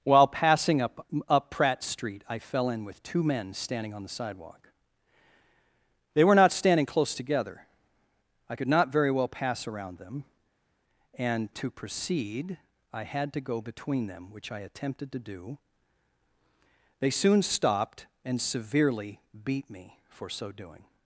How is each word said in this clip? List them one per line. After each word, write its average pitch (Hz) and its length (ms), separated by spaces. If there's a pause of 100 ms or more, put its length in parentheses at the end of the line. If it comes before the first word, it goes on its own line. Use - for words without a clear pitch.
While 139 240
passing 156 540
up - 240 (240)
up 143 220
Pratt 131 320
Street 101 440
I 117 120
fell 127 300
in 113 160
with 98 180
two 175 200
men 117 300
standing 110 400
on 104 80
the 98 80
sidewalk. 95 600 (1500)
They 151 80
were 202 120
not 190 160
standing 165 360
close - 260
together. 123 540 (840)
I 120 60
could 123 160
not 147 240
very 143 180
well 131 160
pass 127 400
around 98 300
them, 107 260 (920)
and 117 420
to 131 140
proceed 131 880 (360)
I 110 100
had 143 300
to 147 60
go 123 200
between 117 460
them, 90 260
which 104 180
I 104 100
attempted 135 520
to 131 80
do. 104 380 (1400)
They 139 100
soon 202 320
stopped - 640 (180)
and 123 160
severely 113 800 (240)
beat 135 260
me 92 280 (100)
for 95 220
so 104 220
doing. 95 320 (220)